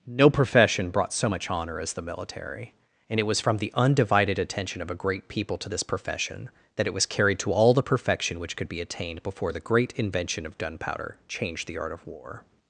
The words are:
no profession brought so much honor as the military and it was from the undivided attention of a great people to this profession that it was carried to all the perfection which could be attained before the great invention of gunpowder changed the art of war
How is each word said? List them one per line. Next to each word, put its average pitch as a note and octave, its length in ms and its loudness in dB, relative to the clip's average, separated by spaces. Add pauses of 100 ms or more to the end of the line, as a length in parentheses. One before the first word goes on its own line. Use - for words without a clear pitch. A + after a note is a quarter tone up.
no C3 240 6
profession A2 580 4
brought F#2 240 0
so - 160 0
much F#2+ 220 -2
honor E2 320 -4
as E2 120 -6
the F2 80 -6
military E2+ 720 -10 (360)
and A2 100 2
it G#2+ 60 2
was G#2 140 0
from A2 180 2
the G#2 180 -4
undivided G#2+ 640 4
attention F#2 440 -4
of E2+ 80 -8
a E2+ 100 -8
great F#2+ 300 -4
people G2 260 -2
to - 140 -10
this G#2 140 -4
profession F#2+ 680 -6 (260)
that G#2 100 2
it F#2+ 60 -2
was F#2+ 140 0
carried G2 320 2
to - 140 -2
all A2 200 8
the B2+ 100 6
perfection F#2 560 0
which E2+ 200 -8
could D#2 100 -6
be E2 140 -6
attained E2+ 400 -8
before F#2+ 320 -4
the E2 120 -8
great A#2+ 280 2
invention F2+ 500 -2
of D#2 140 -12
gunpowder - 580 -8 (120)
changed - 380 -6
the E2+ 120 -8
art D#2+ 160 -6
of - 120 -14
war C2+ 380 -14 (260)